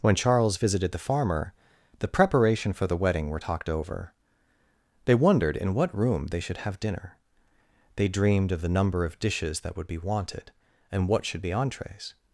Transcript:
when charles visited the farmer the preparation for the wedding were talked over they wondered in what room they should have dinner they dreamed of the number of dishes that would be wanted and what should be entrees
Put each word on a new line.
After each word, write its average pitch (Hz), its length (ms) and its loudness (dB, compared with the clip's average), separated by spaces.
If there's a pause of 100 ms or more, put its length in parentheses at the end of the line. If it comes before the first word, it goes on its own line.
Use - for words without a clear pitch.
when 107 140 6
charles 117 420 4
visited 92 340 0
the 87 60 -8
farmer 92 560 -2 (460)
the - 80 -2
preparation 113 680 2
for 95 140 -2
the 87 100 0
wedding 85 320 0
were 78 100 -6
talked 82 320 -6
over 90 440 -6 (920)
they 127 100 6
wondered 120 420 4
in 95 180 -2
what 151 240 -2
room 98 300 0
they 87 120 -4
should - 200 -8
have 101 200 -6
dinner - 380 -6 (800)
they 101 120 2
dreamed 98 440 2
of 85 100 -2
the 85 80 -2
number 90 360 2
of 82 140 -8
dishes 82 420 -4
that 85 140 -8
would 80 120 -8
be 85 100 -6
wanted 95 540 -6 (400)
and 95 160 0
what 104 180 0
should - 160 -8
be 90 120 -4
entrees 110 640 -6 (180)